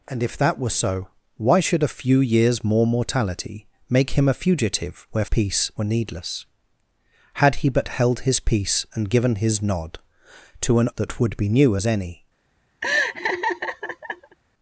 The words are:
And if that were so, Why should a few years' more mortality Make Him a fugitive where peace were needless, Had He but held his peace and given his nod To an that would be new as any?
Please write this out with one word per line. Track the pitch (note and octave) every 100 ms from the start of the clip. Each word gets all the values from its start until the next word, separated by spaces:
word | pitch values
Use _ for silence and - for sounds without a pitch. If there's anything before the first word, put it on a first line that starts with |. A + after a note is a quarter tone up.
| -
And | A#2+
if | A#2 -
that | C#3+ -
were | A#2+
so, | - G#2+ F#2+ G2 _ _ -
Why | A2+ F3+
should | - E3
a | D3 -
few | B2 C3
years' | C3 A2+ A#2 A#2+
more | G#2 A2 A#2
mortality | A#2+ A#2 C3 G2+ F2 - G#2 _ _ _
Make | B2+ C#3
Him | - C#3
a |
fugitive | B2+ F#3 E3+ G#2 - E2 - -
where | A2 G#2+
peace | - G2+ - - -
were |
needless, | G#2 A2+ A2+ E2 - - - _ _ _ _ _ _ _ _
Had | - C#3+ -
He | C#3+
but | B2 -
held | - B2 B2
his | C3+ B2+
peace | - A2 F#2+ - -
and | - G2+
given | A#2+ B2 G#2
his | A2+ G#2
nod | G#2 F2+ D#2+ - _ _ _ - - -
To | - A#2
an | A#2+ -
that | G#2 -
would | A2+ -
be | G#2
new | A#2 C#3
as | G2 G#2+
any? | G#2+ F2+ F2 _ _ _ _ _ _ - - B4+ - G#4 F4+ F#4+ F4+ - - - - - F4 - _ _ _